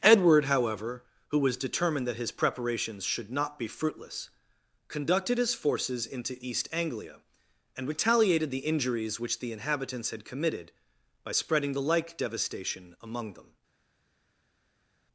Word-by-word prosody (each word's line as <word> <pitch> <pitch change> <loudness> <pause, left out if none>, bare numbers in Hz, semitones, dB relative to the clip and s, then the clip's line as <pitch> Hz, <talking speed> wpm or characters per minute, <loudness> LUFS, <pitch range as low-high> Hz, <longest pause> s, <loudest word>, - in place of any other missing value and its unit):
Edward, 175 -9 +9
however, 120 -3 0 0.2
who 150 - +2
was 135 -3 +2
determined 140 +1 0
that 120 - -1
his 120 0 -3
preparations 115 -4 -1
should 110 +2 -1
not 145 +3 -2
be 115 - -2
fruitless, 155 +8 -5 0.6
conducted 185 - +1
his 245 -1 +3
forces 130 - 0
into 125 +1 -5
East 125 -1 -2
Anglia, 160 -9 -3 0.6
and 130 - -5
retaliated 170 - +4
the 130 +1 -4
injuries 125 -8 0
which 120 0 -1
the 120 -2 -5
inhabitants 130 0 -2
had 110 -2 -9
committed, 130 - -3 0.5
by - - -6
spreading 145 -3 +2
the 140 0 -1
like 165 +3 +1
devastation 95 - -3
among 115 -3 -7
them. - - -23
130 Hz, 135 wpm, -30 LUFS, 115-155 Hz, 0.6 s, Edward